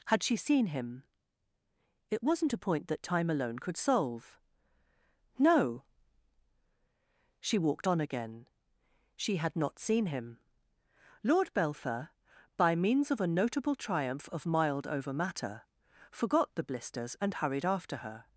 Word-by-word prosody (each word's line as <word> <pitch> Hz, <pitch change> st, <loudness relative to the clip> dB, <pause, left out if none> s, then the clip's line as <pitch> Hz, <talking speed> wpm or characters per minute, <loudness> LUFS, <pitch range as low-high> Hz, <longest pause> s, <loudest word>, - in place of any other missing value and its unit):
Had 220 Hz, -, +4 dB
she 240 Hz, -, +3 dB
seen 265 Hz, 0 st, +3 dB
him? 130 Hz, -4 st, -6 dB, 1.0 s
It 215 Hz, +1 st, -1 dB
wasn't 315 Hz, +1 st, +2 dB
a -, -, +1 dB
point 170 Hz, -9 st, -1 dB
that 155 Hz, -1 st, -4 dB
time 170 Hz, -1 st, +1 dB
alone 125 Hz, -6 st, -1 dB
could 175 Hz, +4 st, -6 dB
solve. 140 Hz, -, 0 dB, 1.0 s
No! 270 Hz, -, +5 dB, 1.6 s
She 225 Hz, -, +1 dB
walked 160 Hz, +1 st, 0 dB
on 180 Hz, -3 st, +3 dB
again. 120 Hz, -4 st, -5 dB, 0.7 s
She 200 Hz, -4 st, -1 dB
had 165 Hz, +1 st, -2 dB
not 150 Hz, -4 st, -2 dB
seen 220 Hz, -2 st, +2 dB
him. 120 Hz, -5 st, -7 dB, 0.8 s
Lord 335 Hz, -, +4 dB
Belpher, 145 Hz, -3 st, -2 dB, 0.5 s
by 170 Hz, -2 st, +5 dB
means 260 Hz, -, +3 dB
of 275 Hz, -, +1 dB
a 185 Hz, -, +1 dB
notable 240 Hz, -, +1 dB
triumph 145 Hz, -, -3 dB
of 165 Hz, 0 st, -7 dB
mild 155 Hz, -4 st, +1 dB
over 140 Hz, -2 st, -3 dB
matter, 175 Hz, +6 st, -4 dB, 0.4 s
forgot 300 Hz, +7 st, +1 dB
the 165 Hz, -, -3 dB
blisters 120 Hz, -1 st, -7 dB
and 200 Hz, -1 st, 0 dB
hurried 140 Hz, +1 st, -1 dB
after 180 Hz, -7 st, -1 dB
her. 110 Hz, 0 st, -11 dB
165 Hz, 135 wpm, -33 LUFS, 135-220 Hz, 1.6 s, No